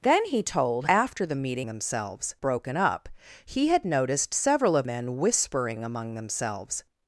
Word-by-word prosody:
Then 320 Hz, -, +5 dB
he 245 Hz, -, 0 dB
told 125 Hz, -10 st, -1 dB
after 205 Hz, 0 st, +3 dB
the 150 Hz, -, -4 dB
meeting 130 Hz, -2 st, -4 dB
themselves 110 Hz, -2 st, -5 dB
broken 130 Hz, +2 st, -2 dB
up 195 Hz, -, +1 dB, 0.4 s
he 285 Hz, +4 st, +1 dB
had 355 Hz, 0 st, +4 dB
noticed 140 Hz, -3 st, +1 dB
several 275 Hz, -, +4 dB
of 130 Hz, -3 st, 0 dB
men 125 Hz, 0 st, -6 dB
whispering 130 Hz, -, +1 dB
among 115 Hz, -1 st, -7 dB
themselves. 110 Hz, -2 st, -5 dB
130 Hz, 155 wpm, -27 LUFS, 115-195 Hz, 0.4 s, Then